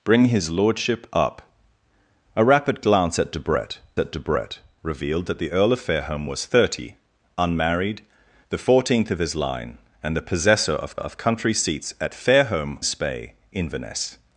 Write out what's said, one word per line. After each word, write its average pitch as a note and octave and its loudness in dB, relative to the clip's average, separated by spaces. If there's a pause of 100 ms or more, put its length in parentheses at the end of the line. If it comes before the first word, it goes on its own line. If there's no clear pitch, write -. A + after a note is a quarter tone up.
"Bring A#2+ 6
his G#2+ 2
lordship A2 0
up." D2+ 0 (920)
A A2 4
rapid C3+ 4
glance F#2 2
at D#2 -2
"Debrett D2+ -4 (200)
at C#2+ -4
Debrett" D2 -4 (220)
revealed D#2 -4
that E2+ -4
the D#2 -4
Earl G2+ 4
of B2 -2
Fairholme D2+ -4
was C#2 -8
thirty, E2+ 0 (420)
unmarried, F2 0 (480)
the F2+ -4
fourteenth B2+ 2
of E2+ -2
his D#2 -2
line, B1 -6 (240)
and D#2+ -4
the D#2 -2
possessor F#2 2
of - -6
of - -10
country A2+ 0
seats - -4
at - -4
Fairholme, G2 0
Spey, B1 -6 (180)
Inverness. C#2 -6 (180)